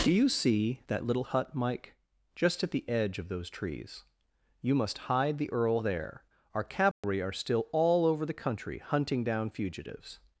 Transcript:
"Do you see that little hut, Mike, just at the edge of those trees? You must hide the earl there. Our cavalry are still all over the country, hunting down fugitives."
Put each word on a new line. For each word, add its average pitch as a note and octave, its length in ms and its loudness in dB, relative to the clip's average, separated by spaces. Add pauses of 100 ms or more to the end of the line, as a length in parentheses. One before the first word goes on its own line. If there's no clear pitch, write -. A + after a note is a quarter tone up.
"Do D3 80 4
you A#3 180 6
see A2+ 580 2
that - 180 -2
little A#2+ 200 0
hut, - 280 -2
Mike, B2 420 -2 (400)
just - 280 2
at F3 80 -2
the - 180 -4
edge A2 300 0
of F2 100 -10
those F2+ 220 -6
trees? - 520 -8 (560)
You B2+ 140 0
must B2 320 0
hide C#3 320 2
the C#3+ 140 -4
earl A#2 300 2
there. F#2 440 -4 (300)
Our G#2+ 80 0
cavalry G2+ 580 0
are F#2+ 120 -2
still A#2 380 0
all E3 360 4
over D#3 180 2
the C#3+ 160 -8
country, G#2 380 -4
hunting C#3 440 0
down A2 280 0
fugitives." - 680 -8 (220)